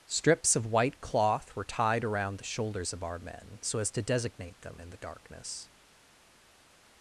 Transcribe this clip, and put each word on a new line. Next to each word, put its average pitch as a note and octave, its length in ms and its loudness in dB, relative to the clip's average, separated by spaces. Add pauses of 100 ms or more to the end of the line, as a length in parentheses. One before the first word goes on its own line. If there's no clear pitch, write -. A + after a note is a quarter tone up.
Strips - 500 4
of A#2+ 100 2
white A#2 340 4
cloth A2 560 2
were G2+ 80 -4
tied A2+ 400 2
around G2+ 360 -2
the - 40 -14
shoulders G#2 480 -4
of F2 120 -8
our E2+ 160 -6
men, F2 420 -14
so - 180 -2
as G#2 120 0
to B2 100 -2
designate A2+ 600 -4
them E2 200 -14
in F2 100 -14
the F#2 60 -14
darkness. - 760 -12 (1300)